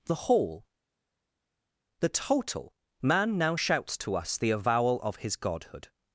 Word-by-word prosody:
The 170 - 0
whole, 245 +9 +1 1.3
the - - +2
total 275 -2 -1 0.3
Man 205 +2 +3
now 165 -1 +1
shouts 165 - +1
to - - -4
us - - -2
the 115 - +1
avowal 120 +3 +2
of 105 -2 -4
his 110 -2 -3
Godhood." 80 -2 -7
125 Hz, 135 wpm, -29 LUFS, -, 1.3 s, Man